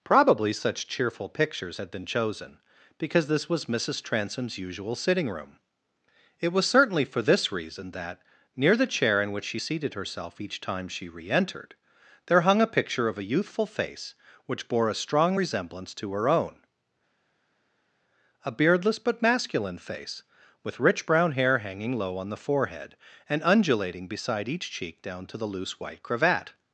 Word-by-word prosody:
Probably 185 - +6
such 105 - -3
cheerful - - -3
pictures - - -2
had - - -9
been 95 -2 -10
chosen 110 -5 -3 0.4
because 165 +1 +2
this 150 0 0
was 165 -7 -2
Missus 120 +4 -2
Transome's 115 +1 -3
usual 95 +5 -7
sitting 185 +9 +1
room: 70 -2 -11 0.8
it 170 +1 -1
was 190 -1 +4
certainly 195 - +6
for 120 -1 -3
this 110 - +4
reason 90 +1 -8
that, 90 -1 -9 0.3
near 155 - +5
the 265 0 +3
chair 110 - +3
in 100 0 -2
which 105 - -5
she 115 - -5
seated 145 +4 -3
herself - - -8
each - - -8
time 95 0 -5
she 90 0 -8
re 85 +3 -14
entered, 180 +6 0 0.5
there 180 +1 +6
hung 195 +4 +6
a 225 - +7
picture 125 - 0
of 110 - -4
a 100 - -6
youthful 190 - -1
face 215 +1 -6 0.3
which - - -6
bore 115 -2 +2
a 105 - -2
strong 165 +6 +3
resemblance 95 - -4
to 105 -3 -8
her 100 +1 0
own: - - +1 1.8
a - - -3
beardless 175 - +4
but 235 -1 -2
masculine 220 - +1
face, - - -10 0.4
with - - -8
rich - - +4
brown 165 0 +4
hair 130 0 +4
hanging 105 +3 -5
low 95 -3 -4
on 95 +1 -7
the 105 0 -9
forehead, 140 -4 -2 0.3
and 150 +1 -1
undulating 110 - +3
beside 105 +1 -4
each 165 +8 -5
cheek 85 -3 -8
down 95 -1 -10
to - - -11
the 110 - -4
loose 95 -2 -6
white - - -11
cravat. - - +1
120 Hz, 170 wpm, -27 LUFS, -, 1.8 s, a